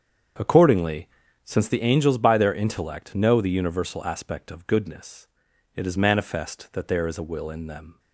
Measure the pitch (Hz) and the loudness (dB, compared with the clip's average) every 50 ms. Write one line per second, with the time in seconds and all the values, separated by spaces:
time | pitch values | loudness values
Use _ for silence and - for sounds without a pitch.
0 | _ _ _ _ _ _ _ - 113 - - 165 175 151 113 90 85 82 78 76 | _ _ _ _ _ _ _ -8 -6 6 6 8 8 8 6 2 0 -2 -6 -8
1 | - _ _ _ _ _ _ _ _ - - 117 107 - - 110 - 120 131 151 | -10 _ _ _ _ _ _ _ _ -2 0 0 0 0 -2 -2 2 2 2 4
2 | 139 143 131 117 107 113 113 107 104 101 87 85 - - - - 82 78 76 - | 4 2 2 4 4 4 4 6 4 2 2 0 -4 -4 -2 -4 -8 -8 -10 -12
3 | _ - - 98 104 113 120 117 101 95 90 92 90 87 82 90 87 - - 85 | _ -8 -4 0 2 4 2 2 2 0 -2 0 -2 -2 -2 -4 -6 -6 -8 -8
4 | - 87 82 - - - 82 78 _ - 82 82 87 - 113 110 101 80 73 - | -8 -8 -8 -8 -8 -10 -10 -10 _ -16 -18 -16 -4 0 0 0 0 -4 -14 -16
5 | - - - - _ _ _ _ _ _ _ _ _ _ _ - 92 92 87 98 | -20 -20 -20 -20 _ _ _ _ _ _ _ _ _ _ _ -8 -8 -4 -2 2
6 | 101 104 104 104 98 - - 82 76 - - - - _ - 92 87 - 92 85 | 2 4 4 2 0 -4 -8 -8 -8 -8 -14 -18 -20 _ -10 -10 -6 -4 -2 -2
7 | 82 82 80 85 82 80 82 76 76 78 80 80 82 78 76 - 82 80 - _ | -2 -4 -6 -8 -8 -8 -8 -8 -8 -10 -10 -10 -10 -12 -12 -14 -16 -20 -20 _
8 | _ _ | _ _